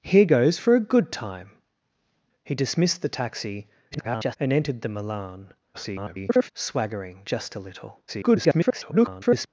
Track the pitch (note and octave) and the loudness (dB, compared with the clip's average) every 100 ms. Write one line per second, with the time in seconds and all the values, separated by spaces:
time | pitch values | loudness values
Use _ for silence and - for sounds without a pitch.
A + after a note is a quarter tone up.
0 | - F#3+ G3 C3 C3+ F3 - A#3+ G#3+ B3 | 6 6 8 6 6 4 4 4 6 2
1 | F#3 - G#2+ F#2 G2 _ _ _ _ _ | 2 -6 -8 -10 -14 _ _ _ _ _
2 | _ _ _ _ - C#3 C3 - F3 - | _ _ _ _ -8 -4 -2 2 0 0
3 | D3 - A#2+ - A2 G#2 - _ _ - | -4 -4 -6 -6 -8 -10 -12 _ _ -10
4 | A2+ A2+ B2+ - C3+ C#3+ D3 A#2 A#2 G#2 | -6 -4 -4 -2 0 0 0 -6 -6 -6
5 | G#2 G#2 F#2+ F#2 G2 - _ - - F#2+ | -6 -8 -8 -14 -20 -20 _ -12 -10 -10
6 | G2+ F#2+ G2 B3+ - - - C#3 G#2+ G#2+ | -10 -8 0 0 0 -10 -6 -4 -4 -6
7 | F#2 F#2 G2 A#2 - G#2 F#2+ - - - | -10 -14 -8 -6 -6 -12 -14 -16 -18 -20
8 | - G#2+ D3+ A3+ D#3+ D#3+ F3+ - - F3 | -14 -4 0 4 4 4 0 -2 -2 2
9 | A#3+ - - A#3+ - | 2 0 0 0 0